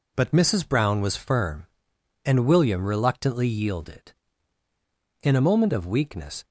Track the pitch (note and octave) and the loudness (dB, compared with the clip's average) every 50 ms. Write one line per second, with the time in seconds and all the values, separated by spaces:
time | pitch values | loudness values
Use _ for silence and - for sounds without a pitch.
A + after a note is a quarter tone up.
0 | _ _ _ - B2+ - - E3+ F3 - - G3 D#3 - C3+ A#2+ A2 G2+ G#2 G#2 | _ _ _ -4 -2 2 2 2 2 2 0 -2 -2 0 0 2 2 2 0 0
1 | G2+ G2+ - - - - C3 B2 G2+ E2 D2+ D2+ D#2 _ _ _ _ _ _ _ | -2 -2 -4 -6 -4 -2 -2 -2 -2 -4 -6 -10 -14 _ _ _ _ _ _ _
2 | _ _ _ _ _ C#3+ C3 B2+ A#2+ B2+ E3 F3+ D#3 A#2 G2 F2+ F#2 G2+ G#2 G#2+ | _ _ _ _ _ 0 0 2 4 4 4 4 4 2 0 -2 -2 -2 -2 0
3 | A2+ B2+ - _ - C#3 A#2 A#2+ B2 B2 A2+ G#2 G#2+ G#2 F#2+ E2+ D#2+ E2 - - | 0 -2 -2 _ -4 -4 -2 0 -2 -2 -2 -2 -4 -4 -4 -6 -8 -12 -18 -20
4 | _ - _ _ _ _ _ _ _ _ _ _ _ _ _ _ _ _ _ _ | _ -20 _ _ _ _ _ _ _ _ _ _ _ _ _ _ _ _ _ _
5 | _ _ _ _ - D3 C3+ C3 C3 E3 G#3 A3+ A3+ G#3 - G2+ F2 F2 G2+ C3+ | _ _ _ _ 0 2 2 4 4 4 4 4 2 2 0 -2 -4 -2 -2 -2
6 | D3+ C#3+ - F2+ C#2+ C#2+ - - - _ | -2 -2 -8 -12 -12 -10 -14 -14 -14 _